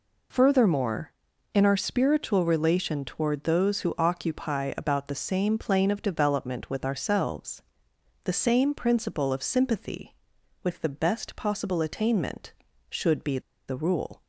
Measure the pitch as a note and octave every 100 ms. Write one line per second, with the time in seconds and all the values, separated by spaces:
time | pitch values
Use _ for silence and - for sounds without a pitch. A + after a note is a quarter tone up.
0 | _ _ _ - C4+ C4+ A3 D3 B2 A2
1 | D#3 _ _ _ _ G3+ G3+ G3 - -
2 | C4 D4+ - G3 E3+ D#3+ D#3+ F3+ - D3
3 | C#3 - D3+ D3 E3 E3+ G3 G3+ E3+ -
4 | E3 E3+ E3 D#3 - C#3+ C#3 - - C#3+
5 | - C#3 - F#3 G3+ A3 - F#3+ G3 G3+
6 | G3+ E3 D3 C#3+ B2 B2+ - C3+ C3+ C3+
7 | - G#3 C3 D#2 - - _ _ _ _
8 | _ _ - - - A#3+ C#4 C#4+ A#3+ A#3+
9 | - - C#3 C3 - B3+ B3+ A3 - -
10 | - _ _ _ _ _ - - D#3 C#3
11 | F3 A3+ - - G#3 G#3 F#3+ F3 D#3 -
12 | A3 A3 A#2 - - _ _ _ _ -
13 | F3 D3 - C3+ _ _ - C3+ D#3+ E3
14 | - -